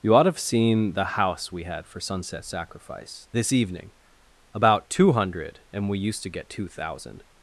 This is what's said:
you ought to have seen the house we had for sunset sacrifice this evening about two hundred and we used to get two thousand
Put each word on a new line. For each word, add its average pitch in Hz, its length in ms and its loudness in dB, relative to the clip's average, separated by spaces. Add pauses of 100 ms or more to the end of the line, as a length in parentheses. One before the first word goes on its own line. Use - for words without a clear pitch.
you 110 120 6
ought 143 80 10
to 185 60 6
have 170 100 -4
seen 113 540 2
the 95 100 -2
house 95 480 -2
we 87 120 -10
had 85 220 -8
for - 140 -16
sunset 90 440 -8
sacrifice - 880 -12
this 117 200 0
evening 95 380 -2 (600)
about 110 380 4
two 185 220 6
hundred 92 480 -2 (120)
and 101 180 -2
we 101 100 -2
used 104 240 -4
to 98 60 -8
get 82 220 -10
two 95 200 -8
thousand 69 560 -12 (180)